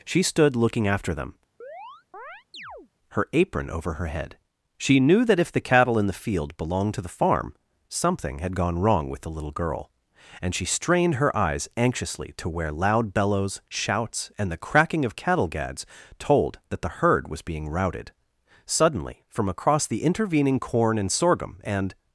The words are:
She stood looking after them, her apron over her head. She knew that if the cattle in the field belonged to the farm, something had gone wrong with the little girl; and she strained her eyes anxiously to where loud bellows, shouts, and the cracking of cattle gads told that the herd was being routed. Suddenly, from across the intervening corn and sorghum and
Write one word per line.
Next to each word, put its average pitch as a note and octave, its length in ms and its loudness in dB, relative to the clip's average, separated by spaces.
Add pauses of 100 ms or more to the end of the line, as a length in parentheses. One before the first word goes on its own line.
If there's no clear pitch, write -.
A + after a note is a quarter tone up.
She F3 180 0
stood D3 320 4
looking A#2 320 2
after G2 260 0
them, C#2+ 220 -8 (1700)
her - 220 -2
apron D3 380 -2
over E2+ 240 -6
her E2+ 120 -4
head. D#2 300 -6 (420)
She C3+ 220 4
knew F3 240 6
that G#3 160 4
if E3+ 120 0
the B2+ 80 0
cattle B2 380 4
in G#2 80 2
the F#2+ 60 0
field D#2 460 -4
belonged F#2 360 -2
to - 80 -6
the F2 60 -10
farm, C3+ 460 0 (340)
something - 520 -2
had F#2 160 -4
gone F2 220 0
wrong F2+ 300 2
with C2+ 140 -8
the D#2+ 80 -8
little D2+ 220 -6
girl; D#2+ 380 -4 (520)
and F2+ 120 -2
she F#2 120 -4
strained F3 480 2
her C3 200 2
eyes D#2 440 0
anxiously A#2+ 580 -2
to - 140 -6
where D#2+ 220 -4
loud G2+ 420 0
bellows, G2 560 0
shouts, - 680 -4
and G2 140 -2
the E2 60 -6
cracking D#3 480 2
of A2 100 -4
cattle E3 320 0
gads C#2 380 -8 (320)
told G2 400 2 (100)
that - 140 -6
the - 180 -6
herd C3 280 2
was D#2 120 -8
being D#2 300 -6
routed. F2 420 -4 (540)
Suddenly, A2 640 0
from G#2 180 -2
across D3 380 2
the - 180 -4
intervening D3+ 560 2
corn A2+ 380 2
and F#2+ 120 0
sorghum - 540 0
and G2 300 -2 (200)